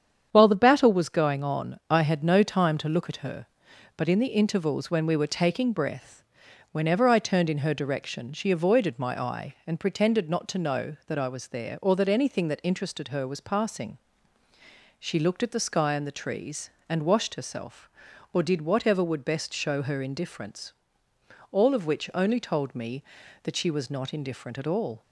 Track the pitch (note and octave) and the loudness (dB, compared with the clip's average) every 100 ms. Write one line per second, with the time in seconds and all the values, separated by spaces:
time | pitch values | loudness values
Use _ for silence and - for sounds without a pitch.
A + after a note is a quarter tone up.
0 | _ _ _ G#3+ G#3+ G3 B3 C#4+ B3 F#3 | _ _ _ 8 8 8 6 8 6 6
1 | D#3+ E3+ D3+ C#3 C#3+ C#3 B2 C3 _ D#3+ | 0 0 0 0 -2 -4 -6 -12 _ 2
2 | D3+ D#3 E3 F#3+ G#3+ F#3+ F3 D#3 D#3 E3 | 4 0 4 4 4 2 2 0 -2 -2
3 | - - C3+ - - _ _ - - - | -4 -10 -10 -10 -14 _ _ -20 -20 -4
4 | D#3+ F#3+ B3+ G#3+ G#3 G3+ D#3 C3+ - E3 | 0 2 2 2 2 2 0 -2 -2 0
5 | D#3+ D#3 D3 - F3 F3 B3+ G3 C#3 C3 | 2 0 0 2 0 2 -2 0 -2 -4
6 | - - _ _ - - _ D#3 D#3+ F3+ | -16 -20 _ _ -20 -20 _ -2 0 4
7 | B3 A3+ - F#3 E3 D3 D#3 C#3+ C#3 C3+ | 4 4 2 2 2 0 -2 -2 -2 -4
8 | - - A#2+ D3+ G3 E3+ F3 B3 F3+ A#2+ | -6 -10 -10 -6 -2 2 4 4 2 -4
9 | B2+ B2 B2 A#2 C#3+ - - E3 G3 - | -6 -4 -6 -6 -10 -14 -8 -4 -4 0
10 | G#3+ A3 D#3 F3 - F#3+ D#3 B2+ A#2+ D#3 | 2 2 0 -6 -4 -4 -2 -2 -4 -12
11 | _ D3+ C3 B2+ - A#2+ A2+ A#2 F#3+ F#3 | _ -4 -4 -6 -10 -10 -10 -4 0 2
12 | G3 G#3+ C#4 - E3 D3 F3+ F#3 F#3 - | 2 2 0 0 -2 -2 -2 -4 -6 -10
13 | C#3+ C#3+ C3 C#3+ - G3+ A3 - A2+ - | -8 -6 -6 -8 -4 -4 -4 -6 -12 -12
14 | _ _ _ _ _ _ - - _ _ | _ _ _ _ _ _ -20 -20 _ _
15 | - E3 D#3+ F3+ A#3+ A#3 - E3+ D3+ D3 | -4 0 0 0 -4 -4 -2 0 0 -2
16 | C#3+ - - A#2+ G2 D3+ - _ - E3 | -6 -8 -8 -8 -10 -12 -14 _ -4 -2
17 | D3+ A3 - - - - F#2+ - - _ | 2 2 0 -8 -10 -10 -10 -16 -20 _
18 | - - - F3+ D#3+ F#3 D#3 A3 A3+ F#3 | -20 -20 -4 -2 0 0 2 2 2 2
19 | F3 D#3 C3 D#3 - - D#3 C#3+ B2+ C#3 | 0 -2 -2 -4 -6 -6 -4 -2 -2 -4
20 | C3+ C#3 F3 - G#2 - - _ _ _ | -4 -6 -8 -8 -12 -12 -18 _ _ _
21 | _ _ _ - - G3 B3 C4+ D#3 C#3+ | _ _ _ -20 -4 2 4 2 -2 -4
22 | - F3 G3 A#3+ - D#3 C#3 A#2+ A#2 C3 | -2 0 0 0 -2 -2 -2 -6 -8 -10
23 | _ - - - - - F3+ D3 C3 C#3+ | _ -20 -20 -10 -8 -4 -2 -2 -4 -6
24 | C3+ D#3 C3+ B2 B2+ A#2+ D3 G3 F3 A2 | -6 -6 -8 -10 -10 -8 -4 -2 -4 -8
25 | _ | _